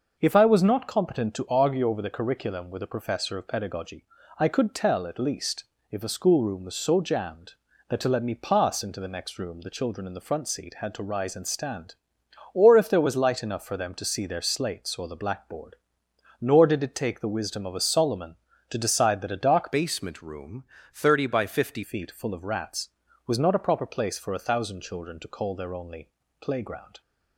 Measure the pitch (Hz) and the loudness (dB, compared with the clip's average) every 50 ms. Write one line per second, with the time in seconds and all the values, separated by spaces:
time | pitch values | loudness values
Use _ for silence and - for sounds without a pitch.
0 | _ _ _ _ - 156 - 202 220 226 220 185 180 196 240 262 - - - 220 | _ _ _ _ 0 6 8 8 8 8 8 6 6 6 4 2 0 -2 -2 -2
1 | 180 - - - 117 107 - - 127 - 127 127 139 143 135 131 127 117 110 104 | -2 0 -2 -2 -2 -2 -2 -4 -4 0 4 4 4 4 2 2 0 0 0 -2
2 | 101 98 - - 117 117 135 - - 113 98 90 90 90 92 92 98 - - 110 | -4 -6 -4 -4 -2 -2 -2 -2 -4 -6 -6 -6 -8 -8 -8 -10 -8 -8 -8 -8
3 | - - 98 90 - - 101 95 - - - 113 107 92 82 85 82 - - - | -4 -4 -4 -4 -4 -6 -6 -8 -6 -6 -6 -4 -4 -4 -6 -8 -8 -8 -14 -18
4 | _ _ _ _ - _ - - 156 160 - - 247 208 - - - 202 131 92 | _ _ _ _ -20 _ -2 0 0 2 4 2 2 2 0 0 0 0 0 0
5 | 90 85 - - 123 143 127 - - - - - - _ _ _ _ _ - 101 | -2 -6 -4 -2 -2 -2 -2 -4 -6 -8 -8 -8 -14 _ _ _ _ _ -8 -8
6 | 107 104 - - - 185 175 147 113 104 98 92 92 90 - - - - 160 190 | -6 -6 -8 2 4 6 6 6 4 0 -2 -4 -8 -10 -10 -6 0 2 2 2
7 | 165 - 160 123 95 85 80 82 85 - - _ _ _ _ _ _ _ 120 113 | 2 0 -2 -4 -4 -8 -12 -16 -20 -20 -20 _ _ _ _ _ _ _ -4 -2
8 | - 131 127 120 117 120 117 - - - 196 208 175 107 - - - 101 - - | 0 0 0 0 0 -2 -4 -6 -2 0 2 2 2 2 0 -4 -8 -8 -8 -8
9 | 95 92 92 92 - - - - 95 87 85 85 87 92 - - 131 120 98 98 | -10 -8 -8 -10 -10 -10 -10 -8 -8 -8 -8 -12 -12 -12 -6 -4 -4 -4 -4 -6
10 | 95 92 90 90 - - 143 156 135 - - - - - - - 110 107 - - | -10 -10 -10 -12 -4 -4 -4 -4 -2 -6 -8 -8 -10 -16 -12 -8 -8 -8 -8 -8
11 | 104 98 104 101 95 92 - 95 90 - - - 151 139 120 90 85 90 - _ | -8 -6 -4 -4 -4 -6 -8 -8 -8 -8 -6 -6 -6 -8 -8 -10 -12 -16 -20 _
12 | _ _ _ _ _ _ _ - - - _ 175 196 226 233 220 202 - 202 175 | _ _ _ _ _ _ _ -20 -20 -6 _ 10 10 12 12 10 8 6 4 4
13 | 147 139 120 131 131 127 123 - - 107 98 90 - - 101 92 92 90 98 - | 4 4 2 2 2 2 2 0 -4 -6 -6 -6 -6 -8 -6 -6 -6 -8 -6 -6
14 | - - - - 101 87 90 87 - - - - 135 113 92 - _ - - - | -6 -4 -4 -4 -4 -6 -6 -4 -4 -4 -2 -2 -4 -4 -6 -6 _ -10 -8 -8
15 | 90 82 85 80 101 101 98 - _ _ - 80 73 - - _ _ _ _ _ | -8 -10 -8 -6 -4 -4 -4 -6 _ _ -14 -14 -14 -16 -20 _ _ _ _ _
16 | _ _ _ _ _ - _ _ 120 123 143 156 165 151 156 139 139 131 _ - | _ _ _ _ _ -20 _ _ 2 6 8 8 8 8 6 0 -2 -6 _ -4
17 | 143 120 104 - - 107 104 110 107 98 - 107 98 92 90 92 - - - 165 | -4 -4 -4 -4 -6 -4 -2 -2 -4 -4 -6 -8 -8 -6 -6 -4 -2 0 2 2
18 | 160 143 110 92 85 80 82 _ _ _ _ _ _ _ - 117 110 110 - - | 2 2 -2 -6 -8 -12 -14 _ _ _ _ _ _ _ -6 -4 -2 0 2 4
19 | 123 110 104 98 101 101 101 98 - 131 156 175 - - - 143 170 160 - - | 4 4 4 0 -4 -6 -6 0 2 4 4 4 2 0 -2 -2 -2 -2 -4 -6
20 | - 90 80 - 85 80 76 73 69 73 101 131 131 _ - - - _ _ - | -6 -10 -10 -12 -14 -12 -12 -12 -12 -14 -14 -16 -16 _ -20 -20 -20 _ _ 2
21 | - 147 151 143 139 123 - 113 107 - - 147 135 - _ 110 101 - - 104 | 4 4 4 4 2 0 0 0 0 0 0 -2 -2 -2 _ -10 -8 -6 -8 -8
22 | 85 - - - - 110 98 85 87 98 110 95 80 - - - - _ _ _ | -8 -10 -12 -8 -6 -6 -6 -6 -6 -6 -6 -6 -6 -8 -10 -10 -10 _ _ _
23 | _ _ _ _ _ - 120 113 143 175 190 190 - - 160 - 135 - - - | _ _ _ _ _ -4 -2 2 2 2 2 2 0 0 0 0 -2 -8 -4 -2
24 | 113 95 - - - - 95 92 - - 117 120 113 98 98 90 85 - 95 87 | -2 -2 -4 -6 -6 -6 -6 -4 -2 0 0 0 -2 -4 -8 -10 -10 -10 -10 -10
25 | 85 85 85 82 - - - - 110 101 95 87 92 90 90 90 87 85 82 82 | -10 -10 -12 -14 -14 -16 -8 -6 -6 -6 -6 -6 -8 -8 -8 -8 -10 -10 -14 -14
26 | 78 _ _ _ _ _ _ _ - - 135 127 104 - 76 65 - - _ - | -16 _ _ _ _ _ _ _ -8 -6 -6 -6 -6 -8 -12 -14 -14 -18 _ -20
27 | _ _ _ _ _ _ _ | _ _ _ _ _ _ _